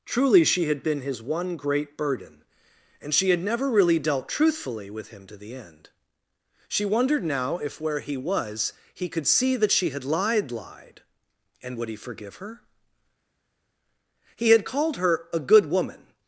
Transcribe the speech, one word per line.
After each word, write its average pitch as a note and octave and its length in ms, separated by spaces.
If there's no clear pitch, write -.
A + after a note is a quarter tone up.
Truly A#3 380
she D#3+ 240
had D3 160
been D3 180
his B2+ 200
one E3 340
great D3 420
burden, A2+ 460
and D3 120
she F#3+ 160
had F3 100
never A3 300
really F3+ 300
dealt C#3 300
truthfully B2+ 600
with G#2+ 200
him G2 180
to G#2 100
the G#2 180
end. E2+ 340
She - 180
wondered B3 380
now C#3+ 340
if D3 240
where D3+ 180
he C3+ 180
was B2+ 560
he F3+ 160
could D#3 180
see C4 280
that G#3 160
she F3+ 180
had C3 140
lied F3 480
lied. - 500
And B2+ 140
would A2+ 120
he A2 60
forgive A2 420
her? A3 240
He A#3 160
had A3+ 140
called D4 320
her F3 360
a E3+ 60
good D#3+ 280
woman. D3 420